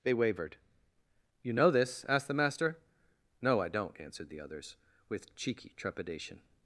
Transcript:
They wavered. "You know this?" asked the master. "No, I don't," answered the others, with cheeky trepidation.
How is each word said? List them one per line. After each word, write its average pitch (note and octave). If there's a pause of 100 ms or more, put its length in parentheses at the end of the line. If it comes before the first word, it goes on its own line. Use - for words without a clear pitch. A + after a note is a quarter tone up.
They B2+
wavered. G#2 (840)
"You A#2+
know C#3+
this?" B2+
asked C3+
the C#3+
master. D3 (640)
"No, B2
I F2+
don't," G2+
answered D2+
the D2+
others, D2 (320)
with -
cheeky -
trepidation. E2+ (240)